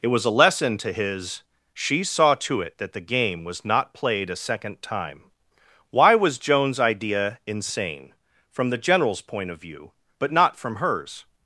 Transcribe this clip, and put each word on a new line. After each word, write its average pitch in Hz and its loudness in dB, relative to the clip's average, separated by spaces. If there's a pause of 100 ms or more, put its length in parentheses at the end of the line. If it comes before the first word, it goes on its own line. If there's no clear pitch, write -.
It 113 -2
was 120 2
a 117 4
lesson 135 4
to 107 -6
his; 98 -6 (300)
she 156 -2
saw 156 4
to 127 -4
it 85 -10
that 98 -8
the 101 -8
game 92 -2
was 87 -10
not 113 0
played 101 -4
a 90 -6
second 104 -8
time. 82 -10 (600)
Why 165 8
was 180 0
Joan's 139 2
idea 104 0
insane, 92 -8 (360)
from 127 -4
the 123 -2
generals' 139 0
point 95 -8
of 80 -14
view, 76 -18 (260)
but 143 -4
not 165 4
from 113 -8
hers? 104 -6 (200)